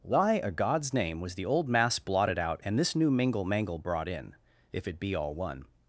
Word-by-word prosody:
Why, 220 +3 +4
a 200 - -2
God's 145 -4 0
name, 85 -10 -1
was 90 0 -7
the 95 -1 -6
old 160 - +1
mass 115 -2 +4
blotted 95 -2 +1
out 80 -2 -2
and 105 +3 -1
this 165 +1 +2
new 160 -2 +4
mingle 125 -5 +2
mangle 95 -3 -1
brought - - -3
in, - - -8 0.4
if - - -6
it 80 - -7
be 100 +1 -3
all 75 -5 -3
one? 75 -6 -7
100 Hz, 225 wpm, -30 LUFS, 90-130 Hz, 0.4 s, Why